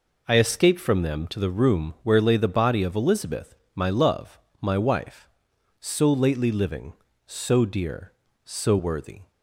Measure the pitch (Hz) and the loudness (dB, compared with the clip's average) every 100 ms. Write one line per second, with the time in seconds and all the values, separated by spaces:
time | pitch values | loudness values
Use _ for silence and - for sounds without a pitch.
0 | _ _ - 117 113 - 175 180 - 95 | _ _ 2 2 2 4 2 2 0 0
1 | 82 76 87 - 98 92 131 90 78 - | 0 -4 -8 -4 -4 0 2 2 -2 -8
2 | 113 110 110 113 107 101 117 117 90 104 | 2 2 4 2 2 2 0 0 -2 -2
3 | 135 208 82 65 - _ _ - - 101 | 0 -2 -2 -8 -10 _ _ -4 -2 2
4 | 147 - - - _ _ 101 98 113 82 | 0 0 -10 -20 _ _ -2 0 0 -2
5 | - - _ _ _ _ _ _ - - | -4 -18 _ _ _ _ _ _ -12 0
6 | 147 139 131 123 120 107 95 73 64 - | 2 4 0 2 0 0 -2 -4 -12 -18
7 | _ _ _ - - 123 110 101 85 60 | _ _ _ -14 0 2 2 -2 -6 -8
8 | - _ _ _ - - 113 101 85 78 | -14 _ _ _ -16 -6 0 0 0 -4
9 | 65 - - _ | -8 -20 -20 _